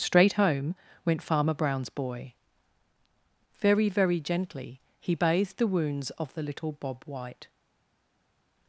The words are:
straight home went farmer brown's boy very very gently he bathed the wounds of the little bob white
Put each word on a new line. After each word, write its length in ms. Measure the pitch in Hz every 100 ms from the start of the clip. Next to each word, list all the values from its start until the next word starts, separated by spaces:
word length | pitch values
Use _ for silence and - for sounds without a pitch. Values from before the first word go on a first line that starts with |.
straight 320 | - 175 196
home 420 | - 196 139 143 185 - -
went 160 | - 160
farmer 320 | - 156 147
brown's 360 | 151 151 135 131
boy 440 | - 127 123 127 _ _ _ _ _ _ _ _ _ _ _ _ _
very 280 | 202 208 214
very 320 | 185 185 175
gently 600 | 147 175 185 135 127 131 _ _
he 140 | -
bathed 460 | 165 165 175 202 -
the 80 | 226
wounds 420 | 185 151 143 135 -
of 160 | 151
the 80 | -
little 300 | 147 139 160
bob 320 | 147 139 127
white 440 | - 135 123 - - _ _ _ _ _ _ _ _ _ _ _